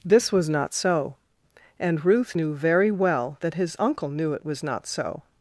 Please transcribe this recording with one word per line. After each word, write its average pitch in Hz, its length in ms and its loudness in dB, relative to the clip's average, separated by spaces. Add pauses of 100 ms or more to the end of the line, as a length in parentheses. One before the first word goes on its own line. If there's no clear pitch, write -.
This 208 280 4
was 175 180 2
not 147 240 -2
so, 147 420 0 (640)
and 170 240 0
Ruth 220 320 2
knew 156 220 -2
very 170 360 2
well 156 500 0
that 165 140 -4
his 170 240 -4
uncle 214 300 -2
knew 151 240 -2
it - 120 -8
was 151 180 -6
not 135 240 -6
so. - 360 -6 (180)